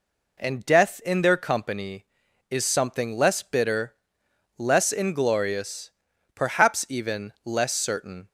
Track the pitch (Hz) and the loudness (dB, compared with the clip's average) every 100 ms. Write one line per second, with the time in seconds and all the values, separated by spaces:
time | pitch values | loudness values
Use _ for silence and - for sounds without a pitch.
0 | _ _ _ _ 127 131 - 160 202 - | _ _ _ _ -6 -6 4 6 6 -2
1 | 175 180 175 180 - 120 110 101 98 95 | -2 2 4 2 0 -2 -2 -8 -8 -12
2 | _ _ _ _ _ 131 - - 127 - | _ _ _ _ _ -4 0 0 0 -2
3 | 117 110 160 190 - 131 113 110 117 _ | -4 2 2 2 -2 0 0 -2 -4 _
4 | _ _ _ _ _ - 120 151 - - | _ _ _ _ _ -8 2 2 2 -2
5 | 196 147 127 107 101 101 101 - - _ | -2 0 2 2 0 -4 -6 -12 -16 _
6 | _ _ _ - 127 - 226 - - 127 | _ _ _ -6 -4 4 2 2 -6 -4
7 | 110 104 104 _ - 113 123 - - 104 | -4 -4 -8 _ -4 -2 0 -2 -2 -4
8 | 101 90 92 | -6 -16 -14